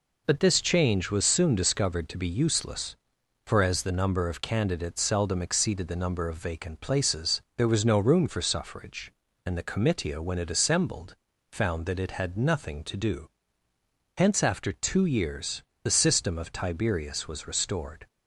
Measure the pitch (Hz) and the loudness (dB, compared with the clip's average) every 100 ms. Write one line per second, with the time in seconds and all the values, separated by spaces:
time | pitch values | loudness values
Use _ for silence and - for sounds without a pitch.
0 | _ _ - 143 185 - - 175 139 98 | _ _ 0 4 4 4 2 4 4 4
1 | - 101 - - 175 104 90 - 98 85 | 2 0 2 4 4 4 2 2 0 0
2 | 78 90 90 92 160 - - - - - | -6 -4 -2 0 2 0 -4 -8 -10 -12
3 | _ _ _ _ - 110 92 92 95 90 | _ _ _ _ 2 4 4 2 -2 0
4 | 98 92 85 82 - 113 101 85 85 - | 2 2 -2 -4 -2 0 0 -2 -4 -4
5 | - 104 101 90 87 - - 95 87 87 | 0 2 2 0 0 0 0 0 -2 -2
6 | 90 87 82 80 90 - 85 80 - 139 | -2 -2 -4 -4 -6 -6 -10 -10 -2 0
7 | 135 78 82 - _ - 117 113 113 107 | 2 -2 -2 -4 _ -2 2 4 6 4
8 | 104 180 139 - - 78 - - - - | 6 4 2 -2 -2 -4 -6 -14 -14 -14
9 | - _ _ _ - 87 - 95 123 - | -16 _ _ _ -4 -4 -4 0 2 0
10 | 78 71 85 90 82 85 - 170 170 82 | -4 -6 -4 -4 -2 0 2 2 0 -4
11 | - - _ _ _ - 101 82 85 90 | -14 -20 _ _ _ -2 -2 0 -4 -4
12 | 92 - 90 98 139 147 - 76 - 101 | -4 -4 -4 0 0 0 -4 -10 -8 -2
13 | 110 82 78 _ _ _ _ _ _ _ | -2 -2 -8 _ _ _ _ _ _ _
14 | _ - 190 202 135 95 101 - - 185 | _ 2 2 4 0 0 -4 -4 0 2
15 | 190 120 78 78 - - _ _ - - | 2 2 0 -4 -8 -10 _ _ 0 2
16 | 156 147 104 82 80 - 92 82 113 90 | 4 2 0 -4 -8 -6 -4 -2 0 0
17 | 73 - - 76 - - - 95 71 71 | -4 -10 -10 -12 -6 -4 -2 -4 -6 -14
18 | - _ | -20 _